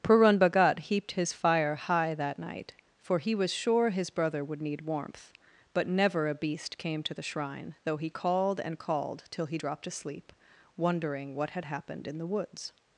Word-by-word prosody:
Purun 220 -2 +9
Bhagat 185 0 +7
heaped 200 +5 -2
his 175 -3 0
fire 160 -3 +3
high 160 0 +1
that 145 -2 -4
night, - - -9 0.3
for 180 -2 +1
he 225 +4 0
was 190 -3 +1
sure 235 0 +3
his 185 -4 -2
brother 160 -4 -1
would 155 +1 -7
need 150 +1 -5
warmth; 155 -3 -6 0.4
but - - +1
never 185 -5 +3
a 150 - -1
beast 155 +1 -5
came 155 -2 -4
to - - -2
the - - -10
shrine, 145 +1 -6
though 155 -1 -1
he 160 +1 -4
called 185 +4 0
and 165 0 -5
called 150 -4 -3
till 165 -2 -4
he 165 - -4
dropped 155 0 -4
asleep, 150 -5 -9 0.4
wondering 155 -5 -1
what 150 +1 -2
had 180 -3 -7
happened 140 -2 -8
in 150 +3 -7
the 165 - -6
woods. 195 0 -5
165 Hz, 190 wpm, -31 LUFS, 150-185 Hz, 0.4 s, Purun